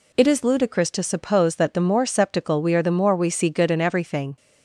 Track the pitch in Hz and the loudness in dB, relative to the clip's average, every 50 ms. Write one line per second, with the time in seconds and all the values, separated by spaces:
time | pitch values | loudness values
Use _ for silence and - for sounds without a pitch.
0 | _ _ _ - 254 285 294 - - 240 262 269 262 226 - 196 170 - - - | _ _ _ 4 4 4 4 2 2 0 2 2 0 0 0 -2 -2 -2 -2 -6
1 | 175 - - 175 - - 208 196 170 165 - - 170 151 - 185 175 180 196 233 | -6 -4 -6 -8 -4 0 2 2 2 2 2 0 -2 0 0 -2 0 0 0 0
2 | 262 247 - - 196 - - 175 - - 156 151 156 170 170 170 165 175 175 175 | 0 0 0 0 0 0 -2 -6 -2 -2 -2 0 0 0 0 2 0 0 0 0
3 | 196 202 190 175 175 170 - - - 165 151 - 175 165 170 160 165 175 - 185 | 2 0 0 0 0 -2 0 -2 -2 -2 0 0 0 0 0 0 0 -2 -2 -4
4 | 165 - - 147 139 139 139 _ _ _ _ _ | -6 -4 -6 -6 -6 -8 -12 _ _ _ _ _